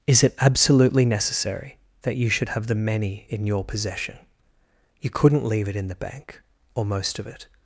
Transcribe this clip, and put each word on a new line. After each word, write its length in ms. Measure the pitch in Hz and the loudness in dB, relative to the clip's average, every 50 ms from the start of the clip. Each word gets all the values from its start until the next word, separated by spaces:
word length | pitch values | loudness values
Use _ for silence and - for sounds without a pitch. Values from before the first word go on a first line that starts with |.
| _ | _
"Is 160 | - 131 - - | 2 4 4 4
it 120 | 127 - - | 2 2 2
absolutely 640 | 135 135 127 - - - 143 131 131 127 123 135 127 | 2 2 4 4 4 6 6 6 6 6 6 4 4
necessary 720 | 120 110 101 - - - - - 104 98 - - 139 - _ _ _ _ _ | 4 2 0 -2 -4 -4 -4 -4 -4 -6 -6 -10 -14 -20 _ _ _ _ _
that 140 | - 127 113 | -6 -6 -2
you 140 | 127 120 113 | 0 0 0
should 200 | - - 123 - | 0 0 -2 -4
have 180 | - 113 110 | -4 -6 -2
the 80 | 117 117 | -2 -2
many 500 | 107 110 110 110 110 107 95 98 101 - - | 0 0 0 0 0 -2 -4 -6 -8 -10 -8
in 160 | 113 104 104 | -6 -4 -2
your 180 | 104 104 98 95 | 0 -2 -2 -2
possession? 540 | - - 107 104 98 90 - - - - - _ _ _ _ _ _ _ _ _ _ _ _ _ _ _ _ | -4 -6 -4 -4 -6 -6 -8 -10 -10 -12 -18 _ _ _ _ _ _ _ _ _ _ _ _ _ _ _ _
You 100 | - 127 | -8 -6
couldn't 360 | - - - 147 147 147 120 | -2 4 4 4 4 4 0
leave 220 | 113 110 107 101 | -2 -2 -2 -2
it 80 | 101 98 | -4 -4
in 120 | 104 98 | -6 -6
the 80 | 95 - | -6 -8
bank, 460 | - - 92 - 139 - - - - _ _ _ _ _ _ _ | -8 -10 -12 -12 -14 -20 -20 -20 -20 _ _ _ _ _ _ _
or 100 | 123 107 | -6 -4
most 340 | 101 101 98 92 - - - | -2 -2 -2 -4 -4 -6 -8
of 80 | 98 | -12
it." 200 | 107 - - - _ _ _ _ | -12 -16 -18 -20 _ _ _ _